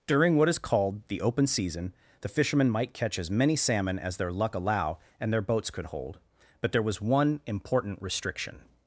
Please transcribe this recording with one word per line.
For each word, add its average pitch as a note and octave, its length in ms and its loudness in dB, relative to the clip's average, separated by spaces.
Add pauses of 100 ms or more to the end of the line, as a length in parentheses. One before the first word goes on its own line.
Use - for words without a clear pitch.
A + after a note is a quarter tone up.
During D#3+ 280 4
what D3+ 140 6
is E3 100 0
called G2+ 480 0
the G2 140 -4
"open A#2+ 260 2
season" F#2 460 -4 (280)
the - 60 -6
fishermen C#3 420 2
might A#2 240 -2
catch - 240 -4
as E2+ 120 -6
many C3+ 260 2
salmon G2 440 0
as F2+ 180 -6
their F2+ 140 -2
luck G#2 240 -2
allow F2+ 440 -2 (220)
and A2+ 120 -2
their A2 100 0
boats A2 280 -2
could E2+ 160 -8
hold. D2 320 -10 (420)
But A2 120 -2
there A#2 100 2
was G#2+ 180 -2
one C#3+ 460 2
important G#2 560 -2
restriction. - 600 -8 (240)